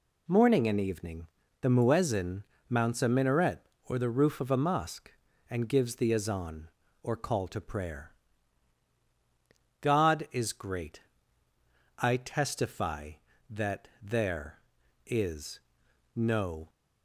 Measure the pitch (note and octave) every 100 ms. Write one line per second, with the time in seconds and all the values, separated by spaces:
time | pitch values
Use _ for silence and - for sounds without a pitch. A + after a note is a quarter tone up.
0 | _ _ - F#3+ A#3+ G#3 A2+ G#2 F#2+ F2+
1 | F2 E2 E2 _ _ _ C3 B2 A#2+ D#3+
2 | E3+ G#2+ F2+ F#2+ - _ _ A#2+ A#2 A#2+
3 | A#2+ B2+ C3 C#3+ F3 E2+ _ _ - B2+
4 | A#2+ A#2+ D3+ - C3 C3 D#3 E3+ E2 -
5 | - _ _ _ _ A#2+ A2+ C3+ A#2+ A#2
6 | A#2 A2+ G#2 F#2+ E2 D#2+ D#2 _ _ _
7 | - A2 - A2 F#2 G#2 - G#2+ F2 D2
8 | D#2 _ _ _ _ _ _ _ _ _
9 | _ _ _ _ _ _ _ _ C#3+ D3
10 | D#3+ D#3 D3 B2+ A2 - G2 F#2 D2+ -
11 | _ _ _ _ _ _ _ _ _ -
12 | B2 B2+ B2+ - C#3 - A#2+ - F2+ D2+
13 | D2+ D2+ _ _ _ A2 G#2 G2 - _
14 | G2+ A#2 G2+ E2 D2+ - _ _ _ _
15 | - A#2+ F#2+ D#2 - - _ _ _ _
16 | _ A#2 A2+ A2 F#2 D#2+ D#2 _ _ _